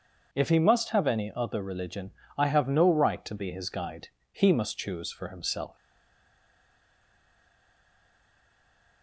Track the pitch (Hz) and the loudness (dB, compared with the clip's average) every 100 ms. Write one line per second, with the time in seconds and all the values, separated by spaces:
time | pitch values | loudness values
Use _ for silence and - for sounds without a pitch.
0 | _ _ _ - 135 165 165 233 - 214 | _ _ _ -2 4 6 6 4 2 0
1 | 147 113 104 120 117 110 98 92 90 101 | 2 0 -2 -4 -4 -4 -4 -4 -6 -6
2 | 95 - - - 143 147 127 139 180 151 | -10 -14 -12 -2 2 2 2 4 4 4
3 | 127 90 - 104 95 90 92 98 87 82 | 2 0 -8 -6 -6 -6 -6 -6 -6 -8
4 | - _ _ - 196 139 107 - - 87 | -18 _ _ 2 4 4 0 -6 -6 -6
5 | 82 - 87 92 82 - 76 _ _ _ | -8 -10 -12 -8 -8 -6 -8 _ _ _
6 | _ _ _ _ _ _ _ _ _ _ | _ _ _ _ _ _ _ _ _ _
7 | _ _ _ _ _ _ _ _ _ _ | _ _ _ _ _ _ _ _ _ _
8 | _ _ _ _ _ _ _ _ _ _ | _ _ _ _ _ _ _ _ _ _